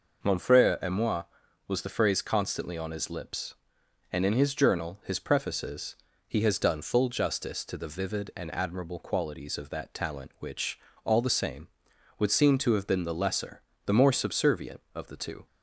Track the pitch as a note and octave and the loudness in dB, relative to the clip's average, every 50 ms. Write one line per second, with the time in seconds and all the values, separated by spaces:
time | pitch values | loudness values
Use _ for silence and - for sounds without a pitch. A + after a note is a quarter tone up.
0 | _ _ _ _ - G2+ F#2+ F2+ - - B2+ B2+ A#2+ G2+ F2+ - - F#2 F#2 G2+ | _ _ _ _ 0 0 0 0 4 6 6 8 8 6 2 0 -2 -2 -2 0
1 | A2+ A2+ G2+ A#2 A2+ _ _ _ _ _ _ _ _ - G2 F2+ - F#2+ - - | 0 0 -2 -4 -6 _ _ _ _ _ _ _ _ -4 -4 -2 -2 -6 0 2
2 | A2+ G#2 G2 - - - - G#2 G2 - - - C#2+ - F2 E2 D#2+ D#2+ D#2+ D#2+ | 2 2 2 0 0 0 0 0 0 0 -4 -4 -6 -6 -6 -6 -6 -6 -4 -6
3 | - - E2 E2 - - - - - - - _ _ _ _ _ _ _ _ _ | -6 -6 -6 -8 -8 -8 -10 -10 -10 -10 -14 _ _ _ _ _ _ _ _ _
4 | _ _ - F#2 F#2 G2 A2 B2 C#3+ C#3 - - C#3 A#2+ G2 E2 E2+ E2+ G2+ - | _ _ -2 0 0 2 2 2 2 0 2 4 4 4 4 2 -2 -8 -10 -10
5 | _ - F#2 - _ - D3 C#3 - F2 - - - C#2+ D2 D2+ - - - _ | _ -6 -6 -6 _ 0 0 0 0 -4 -6 -4 -6 -6 -8 -8 -10 -12 -12 _
6 | _ _ _ _ _ _ - G#2+ G#2+ A2 G2 - - F#2 D#2+ D2+ - - - A#2+ | _ _ _ _ _ _ -2 2 2 2 2 4 2 2 0 0 -4 0 2 2
7 | C3 B2 - - G2 E2 - - - - - - - - - D#2 E2 D#2 D#2 F#2 | 2 2 0 -2 -2 -2 -2 -4 -6 -6 -6 -6 -6 -6 -8 -8 -8 -8 -4 -4
8 | F#2+ F2+ G#2+ G#2 G2+ - _ - F2+ D#2+ - - F#2 F2 F2 F#2 F2 E2 F2 E2+ | -4 -2 -2 -4 -6 -6 _ -8 -8 -6 -4 -4 -4 -4 -4 -8 -6 -6 -8 -10
9 | - - - F#2 E2+ D2+ D2 C#2 C#2+ C#2+ - D2 D2 - D#2+ D#2+ - - _ - | -6 -2 -2 -2 -2 -2 -6 -8 -8 -8 -8 -8 -6 -6 -6 -8 -8 -8 _ -6
10 | F2 D#2 D2 C#2 C2+ - _ _ - D2 - - - - - _ - - _ _ | -4 -4 -4 -6 -10 -14 _ _ -10 -8 -6 -6 -6 -6 -8 _ -18 -20 _ _
11 | _ A2 A2 A#2 A#2+ B2+ - - - D#2 C2 D2+ E2 _ _ _ _ _ _ _ | _ 2 2 2 4 2 0 2 0 -2 -6 -8 -14 _ _ _ _ _ _ _
12 | _ _ _ _ G#2+ G2+ - - D3 D3 C#3 C3 - B2+ A2 G2+ F#2+ - G2 F#2 | _ _ _ _ 2 2 4 6 6 6 6 6 4 4 2 2 2 0 0 0
13 | F2 E2 E2 E2 F#2+ G2 - - - - - - _ _ _ _ _ - G2+ A#2 | 0 -2 -2 0 0 0 0 -2 -4 -6 -14 -20 _ _ _ _ _ 2 4 6
14 | C3+ C#3 B2+ - - G2+ - - - D3 A#2 E2+ D2+ B1 - - _ _ _ E2 | 6 6 4 2 0 0 -2 2 2 2 2 0 -4 -10 -12 -14 _ _ _ -10
15 | D#2 - D2 C#2+ - - - G1+ - _ _ _ | -10 -10 -12 -10 -10 -10 -10 -12 -16 _ _ _